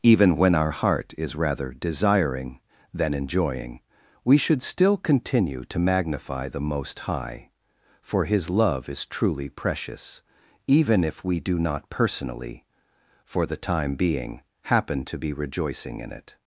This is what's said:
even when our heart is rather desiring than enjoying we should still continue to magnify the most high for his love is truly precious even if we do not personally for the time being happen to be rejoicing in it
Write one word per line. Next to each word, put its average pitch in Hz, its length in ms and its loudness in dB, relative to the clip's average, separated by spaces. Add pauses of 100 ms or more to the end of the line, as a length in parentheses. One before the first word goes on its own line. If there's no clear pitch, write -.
even 98 320 8
when 87 200 4
our 78 160 2
heart - 460 -2
is 73 180 -6
rather 71 380 -2
desiring 71 840 0 (340)
than 80 200 -2
enjoying 67 680 -2 (440)
we 135 140 6
should 143 240 2
still 196 360 0
continue 101 680 0
to - 140 -4
magnify 80 720 0
the 71 120 -6
most 73 400 -4
high 58 480 -6 (520)
for 92 240 0
his 85 240 0
love 87 400 0
is 69 160 -6
truly 71 440 -2
precious - 720 -8 (460)
even 113 360 4
if 78 200 -2
we 90 160 0
do 87 180 -2
not 80 320 -2
personally 60 760 -4 (600)
for 87 200 0
the 78 120 -4
time 76 380 -2
being 67 460 -2 (220)
happen 71 420 0
to 78 120 -6
be 73 140 -4
rejoicing 69 680 -4
in 57 100 -10
it - 240 -16 (180)